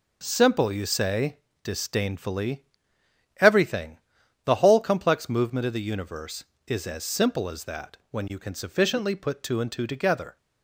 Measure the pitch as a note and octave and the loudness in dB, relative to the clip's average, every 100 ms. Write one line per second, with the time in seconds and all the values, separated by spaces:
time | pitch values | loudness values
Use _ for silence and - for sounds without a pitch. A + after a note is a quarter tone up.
0 | _ _ - - B3 A#3+ A2+ G2+ G2 - | _ _ -8 4 4 4 0 0 -2 0
1 | G2 G#2 D3 - _ _ - F#2+ - A2 | 0 0 -2 -6 _ _ -8 -6 -4 -2
2 | G2+ F#2+ - F#2+ G#2+ C#3 _ _ _ _ | -2 -4 -6 -4 -4 -6 _ _ _ _
3 | _ _ _ - G3+ G#3 E3+ G2+ D#2+ D#2+ | _ _ _ 6 6 6 0 -4 -8 -16
4 | _ _ _ _ - A#2+ F#3+ A3+ A3+ G3 | _ _ _ _ 0 6 8 6 4 0
5 | E3 D#3+ - A#2 A#2 B2+ B2 A#2 G#2 G#2 | 2 0 0 0 0 -2 -2 -4 -4 -6
6 | E2+ D#2+ D#2 - - _ _ A2+ - D#2+ | -6 -10 -12 -14 -16 _ _ -4 -4 -8
7 | - - A#3+ C#3+ F#2 E2 - D#2 - - | -6 0 0 0 -6 -8 -10 -10 -12 -18
8 | _ A2+ G2 F#2+ G#2 F2+ F2+ - F#3+ B3 | _ -6 -6 -8 -10 -10 -6 0 0 0
9 | G3+ G3 C#3+ C#3 - A#2 A#2 - A#2+ C3+ | -4 -4 -6 -8 -4 -2 -2 -4 -6 -2
10 | F#3+ D3 D#2+ _ _ _ | -2 -2 -6 _ _ _